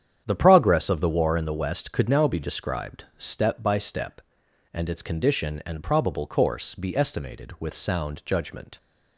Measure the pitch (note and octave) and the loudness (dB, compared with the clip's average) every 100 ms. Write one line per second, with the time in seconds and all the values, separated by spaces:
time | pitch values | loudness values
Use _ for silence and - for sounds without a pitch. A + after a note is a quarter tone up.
0 | _ _ - F#2+ F3+ F#3 G#2+ E2 - E2+ | _ _ -4 4 8 8 8 4 2 2
1 | E2+ E2 D#2+ E2 D#2 D#2 D2 D#2 - - | 2 2 2 0 -2 -2 -2 -4 -4 -2
2 | A2 C#3 D3+ E2 C#2+ - - B1+ G1+ - | 2 2 2 0 -4 -6 -4 -6 -6 -12
3 | - _ - - G#2+ - G#2+ G#2 - - | -20 _ -4 0 0 0 0 0 0 -4
4 | - - _ _ _ _ _ - E2 E2 | -8 -10 _ _ _ _ _ -6 -4 -4
5 | - E2 C3 C#3+ D2+ D2+ - D#2+ - D#3 | -4 0 0 0 -4 -6 -8 -8 0 0
6 | A2 D#2+ D2+ - E2+ A1+ - - F#2 F2+ | 0 -4 -2 2 2 0 -6 -4 -4 0
7 | C#3+ - C2 A#1 A#1+ F2 D#2+ - - F2+ | -2 -2 -8 -12 -14 -8 -6 -4 -2 -2
8 | D2+ D2 - F2+ D#2 - - - _ _ | -4 -8 -2 -2 -2 -12 -16 -20 _ _
9 | _ | _